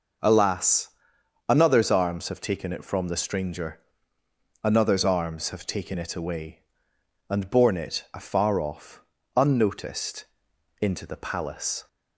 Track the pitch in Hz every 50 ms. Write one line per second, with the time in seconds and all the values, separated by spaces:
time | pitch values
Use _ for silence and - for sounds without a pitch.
0 | _ _ _ _ - 107 113 110 101 98 90 90 - - - - - - _ _
1 | _ _ _ _ _ _ _ _ _ - 120 143 165 156 131 120 107 - 110 95
2 | 90 87 87 85 - - 98 - - - 98 - - 90 87 - - - - 95
3 | 90 87 85 - - - - 98 95 92 82 87 82 80 80 _ _ _ _ _
4 | _ _ _ _ _ _ _ _ _ _ _ _ - 110 107 113 107 104 98 92
5 | 95 98 92 87 82 82 82 80 - - - 87 - - - 107 92 - 95 87
6 | 82 - - 90 82 87 85 80 78 80 - _ _ _ _ _ _ _ _ _
7 | _ _ _ _ _ _ 101 101 95 92 - 127 123 117 95 87 78 - - -
8 | - _ - - - - - 95 101 107 104 90 78 73 - - - - - -
9 | _ _ _ _ _ _ _ 123 139 147 139 120 113 101 92 - - - - -
10 | - - - - - _ _ _ _ _ _ _ _ _ _ _ 104 101 92 -
11 | 87 76 78 - - - - 92 80 71 71 - - - - - - _ _ _
12 | _ _ _